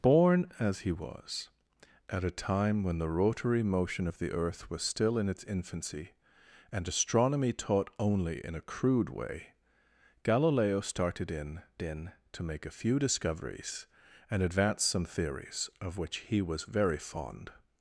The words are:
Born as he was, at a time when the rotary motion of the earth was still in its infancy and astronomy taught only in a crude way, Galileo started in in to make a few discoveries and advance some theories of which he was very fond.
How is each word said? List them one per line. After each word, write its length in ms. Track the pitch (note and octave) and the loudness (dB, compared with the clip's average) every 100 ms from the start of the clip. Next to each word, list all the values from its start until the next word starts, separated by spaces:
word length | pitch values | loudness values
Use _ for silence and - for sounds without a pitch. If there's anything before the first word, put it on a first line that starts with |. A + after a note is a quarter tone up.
Born 500 | C3 D#3 F3+ F3+ F3+ - | 8 8 8 6 2 -2
as 220 | A2 F#2+ | -2 0
he 120 | F#2+ | -2
was, 580 | E2 D#2+ - - - - _ _ _ - _ - | -4 -6 -12 -12 -12 -12 _ _ _ -20 _ -6
at 140 | F#2+ | -2
a 80 | F2+ | -2
time 520 | - - G2 G#2 G#2+ | -2 0 2 2 2
when 140 | F#2+ E2+ | 0 0
the 120 | D#2+ | 0
rotary 520 | E2 G2+ A#2 A#2+ A#2 | 2 2 2 0 2
motion 460 | G#2+ F#2 F2+ - | 2 2 0 -2
of 140 | F2+ - | -4 -2
the 120 | F2 | -4
earth 400 | - E2+ E2+ - | 0 -2 -4 -10
was 120 | E2 | -6
still 360 | - - A2 A#2 | -6 0 0 2
in 100 | G2 | -2
its 140 | F#2 | -4
infancy 720 | - F#2+ - E2+ - D2+ D#2+ _ _ _ - - - | -4 -6 -4 -10 -8 -10 -12 _ _ _ -20 -20 -10
and 160 | G2+ E2+ | -6 -4
astronomy 640 | - - A#2 B2+ C#3+ B2+ | -2 2 4 4 2 0
taught 380 | - - G2 F#2+ - | -2 2 2 2 0
only 460 | G#2 G2+ E2+ D#2+ | 2 2 0 -4
in 100 | - | -8
a 60 | E2 | -10
crude 480 | - - B2+ B2+ F#2 | -10 0 4 4 2
way, 460 | - A#1+ - - _ _ _ _ _ _ _ | -4 -8 -8 -12 _ _ _ _ _ _ _
Galileo 580 | - A2+ D#3+ C3+ G#2 G2 | 2 4 4 4 4 2
started 500 | - - F2 - F2 | -2 0 0 0 -6
in 320 | D#2 D2 D#2+ - - | -6 -6 -10 -14 -8
in 300 | E2 D#2 E2+ - _ | -6 -6 -10 -14 _
to 100 | - | -8
make 220 | E2+ D2+ | -6 -6
a 60 | - | -10
few 280 | - A2 C#3 | -4 0 2
discoveries 880 | C3+ - F2 D#2+ - - - - - _ - - _ | 0 0 -2 -2 -6 -10 -12 -12 -14 _ -20 -20 _
and 100 | G#2 | 0
advance 420 | F2+ F#2 G#2 - | 2 4 4 2
some 220 | - F#2+ | 0 0
theories 640 | E2+ - D#2+ C2 - - - _ | -2 -2 -2 -4 -10 -10 -10 _
of 160 | F#2 F#2 | -8 -6
which 220 | D#2 - | -6 -8
he 220 | - G#2+ | 0 0
was 220 | F2 D#2+ | 0 -4
very 360 | - G#2+ G2 D2+ | -2 2 2 0
fond. 520 | - E2 C2 G1+ - - _ _ | -6 -8 -8 -10 -16 -18 _ _